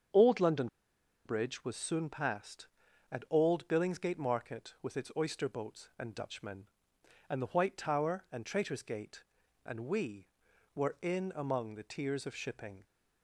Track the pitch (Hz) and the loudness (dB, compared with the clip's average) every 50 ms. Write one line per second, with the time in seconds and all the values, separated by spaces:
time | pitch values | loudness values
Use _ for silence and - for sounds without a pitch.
0 | _ _ - 196 220 247 226 - 180 165 160 139 127 113 _ _ _ _ _ _ | _ _ 10 10 10 10 8 6 4 4 4 2 0 -2 _ _ _ _ _ _
1 | _ _ _ _ _ - 120 107 117 131 - - _ 123 110 - - - 165 160 | _ _ _ _ _ -2 0 0 0 -2 -4 -6 _ -8 -6 -6 -4 -2 -2 0
2 | 165 147 - - 151 131 107 107 - - - - - _ _ _ _ _ _ _ | -2 -4 -4 -2 -2 -2 -2 -2 -8 -16 -20 -20 -20 _ _ _ _ _ _ _
3 | _ _ 135 127 - _ 160 156 156 165 170 165 165 _ 165 165 175 185 180 - | _ _ -8 -8 -4 _ 4 6 6 6 4 2 0 _ 2 2 2 2 -2 -2
4 | - 175 180 - 139 123 120 117 - - 113 110 _ - - _ - 123 - 139 | -2 -4 -2 0 0 2 2 0 0 -6 -12 -10 _ -14 -16 _ -8 -4 -4 -4
5 | 120 - - 156 160 156 - - 151 131 - 123 107 110 - - - - _ - | -6 -4 -2 -2 -2 -2 -2 -2 -4 -2 -2 -4 -6 -6 -10 -14 -20 -20 _ -10
6 | 131 117 107 - 104 - - - - 104 98 98 104 _ _ _ _ _ _ _ | -8 -8 -6 -8 -8 -8 -10 -10 -10 -10 -10 -10 -14 _ _ _ _ _ _ _
7 | _ - - - - _ 147 131 127 - - 175 185 190 - - - 160 147 147 | _ -20 -20 -20 -6 _ -2 -2 -2 2 2 2 2 2 -2 -6 -2 0 0 2
8 | 151 160 180 185 - _ - 120 110 - - 196 - - 151 123 - - 120 104 | 2 0 -2 -4 -8 _ -10 -8 -8 -2 -2 -2 -2 -2 -6 -8 -6 -6 -6 -6
9 | 107 - - - - _ _ _ _ _ _ _ _ - 120 110 117 131 190 220 | -6 -10 -16 -20 -20 _ _ _ _ _ _ _ _ -10 -8 -8 -4 -2 -2 -2
10 | 185 117 101 98 92 _ _ _ _ _ _ _ _ _ _ 143 139 139 - _ | -2 -4 -6 -12 -18 _ _ _ _ _ _ _ _ _ _ 0 0 0 0 _
11 | - 175 180 185 190 190 180 156 139 135 131 127 117 110 107 104 104 _ - - | -2 -2 0 0 -2 -4 -4 -4 -2 0 0 0 0 -4 -8 -10 -12 _ -6 -4
12 | 143 135 139 139 - 147 - - - 127 - - 120 104 98 95 - _ _ _ | -2 -2 -2 -2 -4 -8 -8 -6 -8 -8 -8 -8 -12 -12 -12 -14 -20 _ _ _
13 | _ _ _ _ | _ _ _ _